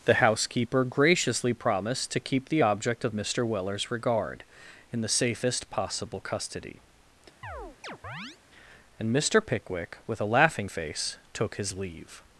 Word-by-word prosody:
The - - +7
housekeeper 120 +3 +3
graciously 130 -3 +4
promised 120 +3 -1
to - - 0
keep 135 -1 -3
the 155 -1 +4
object 110 +4 +1
of 120 -4 -1
Mister 105 +4 -2
Weller's 100 -3 -3
regard 120 -1 -2 0.5
in 115 - -2
the 110 - -4
safest 125 0 +1
possible - - -4
custody, - - -8 2.2
and 110 +2 -2
Mister 150 - +5
Pickwick, 125 - -6
with - - -5
a 105 - -1
laughing 120 -5 +5
face, 95 - -4 0.2
took - - -3
his 100 -2 -4
leave. 95 -3 -11
120 Hz, 130 wpm, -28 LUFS, 105-130 Hz, 2.2 s, The